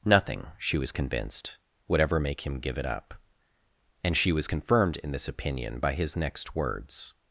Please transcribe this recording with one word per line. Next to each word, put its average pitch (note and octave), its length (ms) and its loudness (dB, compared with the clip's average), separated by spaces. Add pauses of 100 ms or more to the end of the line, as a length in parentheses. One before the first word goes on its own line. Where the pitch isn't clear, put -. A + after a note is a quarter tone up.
Nothing, G2 440 4 (100)
she - 200 -2
was C2 140 0
convinced, - 640 -4 (300)
would D#2+ 140 4
ever D#2 180 4
make C#2+ 260 -2
him C#2 140 -4
give B1+ 180 -4
it C2 80 -4
up, A#1 280 -6 (920)
and E2+ 120 2
she - 140 2
was D#2 160 2
confirmed F#2 540 2
in D2 120 -6
this C#2 160 -2
opinion B1+ 520 -4
by C#2 160 0
his D#2+ 200 -2
next - 400 -4
words. A1+ 600 -2 (160)